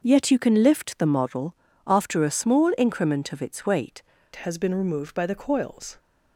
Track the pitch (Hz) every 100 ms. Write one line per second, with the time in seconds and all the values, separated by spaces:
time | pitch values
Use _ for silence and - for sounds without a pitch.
0 | 240 269 - 254 240 214 247 302 - -
1 | 156 143 127 127 151 _ _ _ - 196
2 | - 175 151 - 226 262 330 - 247 -
3 | 170 143 143 170 131 - - 180 113 -
4 | _ _ _ - 180 165 185 185 190 147
5 | 147 - 175 202 - 285 160 - - -
6 | _ _ _